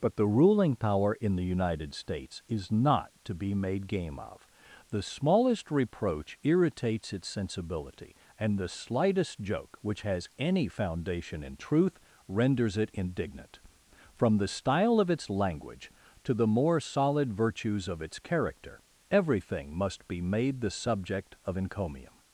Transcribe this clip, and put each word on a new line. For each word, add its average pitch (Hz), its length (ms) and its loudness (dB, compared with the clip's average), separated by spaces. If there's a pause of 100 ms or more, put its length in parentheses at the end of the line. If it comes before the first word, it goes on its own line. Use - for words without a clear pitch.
But 117 160 0
the 107 80 4
ruling 156 500 6
power 101 380 2
in 104 220 0
the 90 100 0
United 87 480 0
States - 560 -10
is 104 220 -4
not 117 400 2 (120)
to 101 120 -8
be 98 180 -2
made 98 320 -2
game 85 320 -4
of; - 300 -16 (420)
the 104 140 -2
smallest 220 680 2
reproach 107 720 -2
irritates 143 720 0
its 95 140 -8
sensibility, 85 880 -8 (240)
and 107 180 2
the 95 100 -2
slightest 160 760 -2
joke 98 420 -6
which 107 180 -2
has 92 260 -2 (120)
any 165 280 0
foundation 85 760 -4
in 67 120 -10
truth 170 440 2 (280)
renders 117 500 2
it 110 180 2
indignant; 90 640 -6 (560)
from 160 240 4
the 196 80 2
style 208 520 2
of 180 120 2
its - 180 -2
language 95 640 -4 (320)
to 131 100 0
the 113 140 4
more 143 320 4
solid 143 560 0
virtues 104 560 0
of 82 120 -6
its 80 180 -10
character, 101 600 -4 (320)
everything 101 640 0
must 95 320 -4
be 87 140 -4
made 120 400 0
the 107 100 -2
subject 98 720 -4
of 92 140 -4
encomium. 90 640 -6 (120)